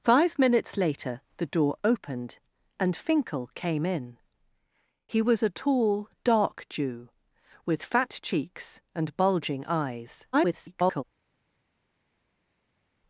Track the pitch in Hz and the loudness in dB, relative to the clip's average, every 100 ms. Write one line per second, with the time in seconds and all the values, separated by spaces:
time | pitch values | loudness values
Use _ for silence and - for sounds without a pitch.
0 | - 254 339 - 254 233 - - 175 139 | 6 6 4 4 4 4 0 0 0 0
1 | 131 120 _ - 143 170 143 - 214 240 | -6 -8 _ -8 -4 0 0 2 0 0
2 | - 123 120 - _ _ _ - 185 175 | -2 -8 -8 -14 _ _ _ -2 -2 0
3 | - 320 247 139 123 - 175 151 175 175 | 0 0 0 -6 -8 -6 -2 -2 -2 -4
4 | 123 120 _ _ _ _ _ _ _ _ | -6 -16 _ _ _ _ _ _ _ _
5 | _ 220 226 226 208 - 285 262 220 202 | _ 0 2 2 2 0 0 2 2 0
6 | 208 _ - 226 202 - - - 135 120 | -4 _ 2 4 2 -2 -12 -4 -4 -4
7 | 120 _ _ _ _ - - 160 - 240 | -14 _ _ _ _ -10 -4 -2 0 0
8 | 254 - - 170 143 - - - _ - | 0 -6 -4 -2 -4 -10 -12 -12 _ -6
9 | 156 - 190 185 - 135 135 165 139 120 | -4 2 2 2 -2 -6 -2 -2 -2 -6
10 | 117 - - 285 196 - - - 185 147 | -12 -14 -2 0 2 -2 -12 -2 0 0
11 | - _ _ _ _ _ _ _ _ _ | -8 _ _ _ _ _ _ _ _ _
12 | _ _ _ _ _ _ _ _ _ _ | _ _ _ _ _ _ _ _ _ _